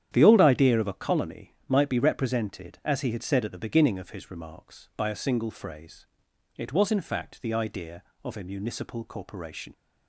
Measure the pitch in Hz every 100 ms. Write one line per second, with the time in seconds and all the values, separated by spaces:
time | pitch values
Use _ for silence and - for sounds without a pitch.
0 | _ - 165 226 156 127 135 113 101 -
1 | - 165 85 85 90 _ _ 131 139 123
2 | 147 - 127 123 104 - 87 - 151 135
3 | 131 113 - 135 107 90 110 156 147 92
4 | 90 98 - 87 80 80 _ - - -
5 | 107 104 143 123 113 - 95 76 82 -
6 | _ _ _ _ _ - - 151 202 214
7 | - 90 - - 110 113 110 101 82 87
8 | _ _ 131 110 92 98 107 - 113 117
9 | 113 107 90 98 82 - - - _ _